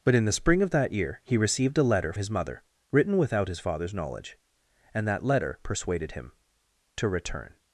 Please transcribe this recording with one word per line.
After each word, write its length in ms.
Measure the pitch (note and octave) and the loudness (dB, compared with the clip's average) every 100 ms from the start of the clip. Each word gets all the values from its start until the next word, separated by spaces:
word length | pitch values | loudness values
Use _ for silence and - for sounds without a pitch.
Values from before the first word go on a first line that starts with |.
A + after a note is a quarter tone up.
But 120 | - | 4
in 100 | B2 | 4
the 60 | G#2+ | 2
spring 300 | - - F3 | 2 4 4
of 100 | G3 | 4
that 200 | D#3 C3 | 2 0
year, 300 | G#2 D2+ - | 0 -4 -6
he 140 | - A#2 | -2 2
received 400 | G#2+ - C3 C#3+ | 2 2 0 2
a 60 | |
letter 300 | C3 G2 D#2+ F#2 | 2 2 0 -4
his 140 | G2+ | -4
mother, 320 | G#2 C#2+ B1 _ _ _ | -4 -4 -10 _ _ _
written 260 | C3+ G3+ G3 | 2 4 2
without 320 | C#3 G#2+ F#2 | 2 0 -2
his 100 | E2+ | -4
father's 340 | F#2 D#2+ F2 | -4 -4 -4
knowledge, 440 | G2+ D2 A1+ - - _ _ _ _ _ | -4 -6 -8 -14 -20 _ _ _ _ _
and 120 | A2 G#2+ | -4 -2
that 180 | G2+ | -2
letter 340 | A2+ C#3 C#2+ - | 0 0 -2 -8
persuaded 500 | - G2+ - F2 D#2+ | -8 -6 -4 -4 -4
him 200 | - A#1+ _ _ _ _ _ _ - | -10 -14 _ _ _ _ _ _ -4
to 120 | A2 | -2
return. 460 | F2+ - D2+ A1 _ _ | -2 -4 -10 -12 _ _